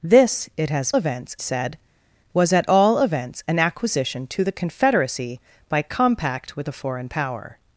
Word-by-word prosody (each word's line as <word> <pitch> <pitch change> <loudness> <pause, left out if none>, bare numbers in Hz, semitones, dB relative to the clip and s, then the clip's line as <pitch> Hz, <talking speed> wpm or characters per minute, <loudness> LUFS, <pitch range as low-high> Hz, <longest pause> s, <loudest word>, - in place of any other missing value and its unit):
This, 250 +6 +6
it 155 -2 -2
has 140 -3 0
events 150 - -2
said, 130 +4 -4 0.5
was 180 +1 +3
at 175 -2 +4
all 195 +6 +6
events 150 - -1
an 165 +1 +1
acquisition 150 - 0
to 190 - -1
the 195 - -2
Confederacy 135 - 0 0.3
by 150 -1 +1
compact 155 - -1
with 145 0 -7
a - - -5
foreign 125 -1 -7
power. 130 -8 -6
155 Hz, 155 wpm, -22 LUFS, 130-195 Hz, 0.5 s, This